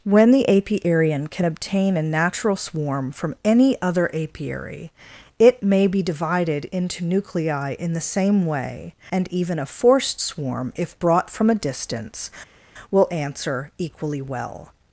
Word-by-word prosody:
When 215 Hz, +3 st, +7 dB
the 260 Hz, -1 st, +5 dB
Apiarian 165 Hz, -7 st, +2 dB
can 175 Hz, +5 st, -3 dB
obtain 190 Hz, +3 st, 0 dB
a 155 Hz, -, 0 dB
natural 170 Hz, +6 st, 0 dB
swarm 140 Hz, -7 st, -4 dB
from 150 Hz, +1 st, -6 dB
any 245 Hz, +5 st, +5 dB
other 180 Hz, -1 st, +1 dB
Apiary, 70 Hz, -, -8 dB, 0.5 s
it 250 Hz, +2 st, +8 dB
may 195 Hz, -1 st, +4 dB
be 195 Hz, 0 st, 0 dB
divided 170 Hz, -3 st, -2 dB
into 180 Hz, -1 st, -4 dB
nuclei 160 Hz, -7 st, -2 dB
in 170 Hz, -1 st, -3 dB
the 165 Hz, -, -4 dB
same 195 Hz, +2 st, +1 dB
way, 155 Hz, +2 st, -5 dB, 0.2 s
and 185 Hz, 0 st, -1 dB
even 180 Hz, -1 st, -2 dB
a 140 Hz, -, -4 dB
forced 255 Hz, -, +3 dB
swarm, 130 Hz, -4 st, -4 dB
if 170 Hz, -1 st, -6 dB
brought 175 Hz, +1 st, +2 dB
from 220 Hz, 0 st, +2 dB
a 230 Hz, -, +4 dB
distance, 125 Hz, -, -6 dB, 0.6 s
will 195 Hz, -1 st, +5 dB
answer 145 Hz, -3 st, -5 dB
equally 150 Hz, -4 st, -6 dB
well. 135 Hz, -2 st, -9 dB
175 Hz, 145 wpm, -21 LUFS, 150-195 Hz, 0.6 s, it